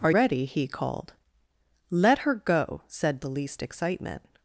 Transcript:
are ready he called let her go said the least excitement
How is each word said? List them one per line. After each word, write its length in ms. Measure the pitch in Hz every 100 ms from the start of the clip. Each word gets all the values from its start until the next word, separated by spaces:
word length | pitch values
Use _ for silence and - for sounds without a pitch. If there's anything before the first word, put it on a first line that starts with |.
are 80 | 160
ready 360 | 185 254 127 135
he 220 | 156 131
called 460 | - 131 - - _ _ _ _ _ _ _ _
let 300 | 175 208 269
her 160 | 294 233
go 460 | - 165 - 151 _
said 320 | - 160 135
the 100 | 135
least 320 | 135 139 -
excitement 600 | - - 170 190 - 71 _ _